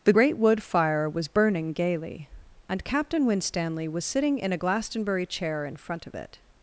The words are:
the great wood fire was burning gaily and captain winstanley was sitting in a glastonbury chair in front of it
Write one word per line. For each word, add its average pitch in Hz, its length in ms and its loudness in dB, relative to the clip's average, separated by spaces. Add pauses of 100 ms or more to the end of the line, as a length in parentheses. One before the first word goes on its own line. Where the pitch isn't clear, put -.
the 208 100 6
great 220 300 6
wood 220 240 4
fire 156 460 2
was 156 220 -4
burning 190 420 2
gaily 165 560 -4 (400)
and 190 160 -6
captain 294 420 0
winstanley 165 640 -2
was 165 160 -4
sitting 285 340 0
in 190 140 -2
a 175 60 0
glastonbury 190 720 -2
chair 156 380 -4
in 143 100 -8
front 170 320 -10
of - 80 -14
it - 240 -12 (240)